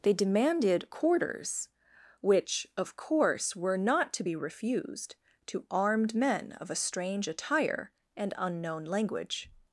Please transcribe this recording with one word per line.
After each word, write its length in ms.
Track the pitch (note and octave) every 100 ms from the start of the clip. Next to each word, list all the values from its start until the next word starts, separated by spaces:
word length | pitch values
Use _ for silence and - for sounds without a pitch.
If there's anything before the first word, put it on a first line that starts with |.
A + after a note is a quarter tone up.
They 100 | G3+
demanded 760 | G3 G3 G3+ C#4+ E4+ G#3+ F3 -
quarters, 800 | - D#4+ F4 - - - - - _ _ - - _
which 460 | F#3+ G3 - - - -
of 180 | F#3
course 600 | - - D#4 G3+ - -
were 220 | F#3 F#3 F#3+
not 360 | G3+ D#4 -
to 100 | -
be 140 | F3
refused 800 | E3 D3 - A#3 A#3+ - - - - _ _ -
to 180 | - -
armed 440 | F#3 G3+ A3 A3
men 380 | A3+ C4+ G#3 - -
of 80 | -
a 60 |
strange 520 | - - F#3 F#3 G3+ G3
attire 640 | D#3+ - D4+ B3+ - - _ _
and 180 | - G3+ -
unknown 480 | F#3 E3+ E3 D#3+
language. 680 | D#3 G3 A3 F#2+ - - - - _